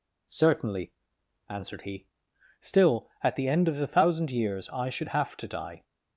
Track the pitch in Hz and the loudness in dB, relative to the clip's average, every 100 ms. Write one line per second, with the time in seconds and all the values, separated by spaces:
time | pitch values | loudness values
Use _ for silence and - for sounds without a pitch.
0 | _ _ _ - 160 143 113 95 87 _ | _ _ _ 2 4 4 -2 -4 -6 _
1 | _ _ _ _ _ 101 95 98 101 98 | _ _ _ _ _ -10 -10 -10 -10 -10
2 | _ _ _ _ _ _ - 190 180 117 | _ _ _ _ _ _ 0 4 4 4
3 | _ _ 131 - 131 160 170 143 143 175 | _ _ -2 0 0 2 2 0 0 4
4 | 170 160 156 123 107 98 - 127 127 - | 2 2 -2 0 0 -2 -6 -4 -4 -4
5 | 160 151 135 - 107 85 82 85 _ _ | -4 -2 -2 -6 -8 -6 -8 -12 _ _
6 | _ | _